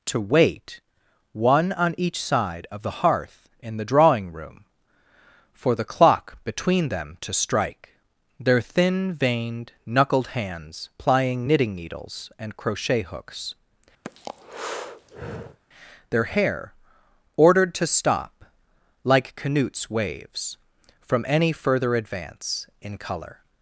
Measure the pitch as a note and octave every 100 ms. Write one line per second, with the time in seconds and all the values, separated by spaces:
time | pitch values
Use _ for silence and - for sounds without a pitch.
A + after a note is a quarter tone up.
0 | - B2 G2+ D3+ A#2+ - - - _ _
1 | _ _ _ G#2+ A#2 C#3+ F3+ F3+ F3 E3+
2 | F3 - - C3 G2 E2+ - G#2 G#2+ -
3 | F3 G#2 D2 _ _ _ A#2 A2 G#2+ C#3
4 | D#3+ A#2+ F#2 D#2+ D2 - _ _ _ _
5 | _ _ _ _ _ _ C3 A2+ - -
6 | E3 A2+ - - - - - F#3 D3+ F#2
7 | D2+ F2 - - - A2+ E2+ - - _
8 | _ _ _ _ B2 B2 - - F3+ F#3
9 | F#3+ D#3+ C3 A#2 A#2 A#2 A#2 _ - B2+
10 | C#3 C3+ B2 B2+ G2+ E2+ D#2 - - -
11 | - C3 C3 B2 B2 D#3 A#2 F#2 E2 C#2+
12 | - - - - G#2+ - A2+ G#2 - A#2+
13 | F#2+ B1+ - - - - _ _ _ _
14 | - - - - - - - - - -
15 | _ - - - - - _ - - -
16 | _ A#2 A2+ G3+ F3 D2+ - - _ _
17 | _ _ _ - D#3+ F3+ F#3 - E3+ -
18 | D3+ A2+ - _ - _ _ _ _ _
19 | A#2+ C3+ - - C#3+ C#3+ B2 - - A2
20 | G2 C#2 - - - - _ _ _ _
21 | - B2 - D3+ E3 D3+ - C3 B2 A#2+
22 | G#2 F#2+ D#2 - - - - _ G#2 G2+
23 | - F2 - - _ _